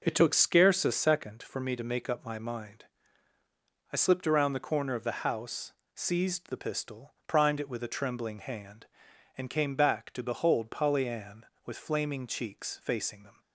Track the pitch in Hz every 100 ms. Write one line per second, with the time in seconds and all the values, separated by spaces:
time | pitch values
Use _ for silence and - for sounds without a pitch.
0 | 175 - 160 - - 170 190 180 131 -
1 | - 151 - 110 - 135 131 120 117 123
2 | 127 120 117 113 113 117 107 104 - _
3 | _ _ _ _ _ _ _ _ _ 139
4 | - 180 160 151 143 135 - 151 139 120
5 | 113 - 143 113 123 - - _ _ -
6 | - 175 185 180 - - 117 98 - 110
7 | 135 _ - 156 147 147 143 120 120 -
8 | 135 123 113 104 - 113 101 107 - _
9 | - - _ - 131 156 143 135 143 110
10 | - - 123 117 170 131 110 - 147 143
11 | 127 117 101 107 - _ - 117 - 151
12 | 151 139 123 - 113 - - - - 117
13 | - 101 101 _ _